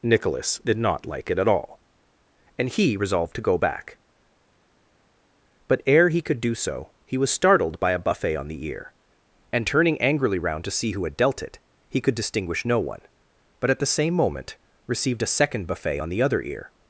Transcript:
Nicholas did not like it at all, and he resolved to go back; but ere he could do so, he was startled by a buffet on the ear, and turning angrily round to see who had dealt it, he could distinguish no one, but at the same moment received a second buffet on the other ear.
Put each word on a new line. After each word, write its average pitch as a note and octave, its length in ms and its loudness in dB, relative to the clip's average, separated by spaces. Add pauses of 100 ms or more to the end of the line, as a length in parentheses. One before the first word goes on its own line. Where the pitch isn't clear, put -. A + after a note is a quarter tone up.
Nicholas G2 600 0
did A2 140 0
not G2+ 260 0
like C#2 240 -8
it E2+ 80 0
at F#2+ 100 2
all, - 320 0 (760)
and C3 120 -2
he C3+ 280 2
resolved F#2+ 400 0
to A2+ 140 -2
go F#2 80 4
back; - 420 -4 (1700)
but - 180 2
ere D#3+ 240 6
he E3 100 2
could C#3+ 200 -2
do A#2 160 0
so, - 380 -8 (120)
he B2+ 100 -6
was C3 140 2
startled E3+ 500 4
by F#2 120 2
a F2+ 80 0
buffet F2 360 0
on C#2+ 120 -6
the D#2 180 -8
ear, A#1+ 260 -8 (600)
and A#2 160 -2
turning D#3+ 340 2
angrily C3 380 2
round D#2+ 240 -2
to F#2+ 80 -6
see A2 220 -4
who F#2+ 100 -4
had D2+ 140 -4
dealt C3 260 0
it, - 160 -14 (300)
he C#3 100 -2
could B2 160 0
distinguish F#2 500 -4
no A#2+ 140 2
one, B1 220 -6 (580)
but B2 100 0
at C3 120 0
the C#3 60 0
same D#3 260 0
moment F2+ 420 -2 (320)
received A#2+ 340 -2
a G#2+ 60 0
second A2 400 -2
buffet D#2 320 -4
on D#2 140 -4
the G2 100 -2
other B2 220 2
ear. A#1+ 280 -10 (180)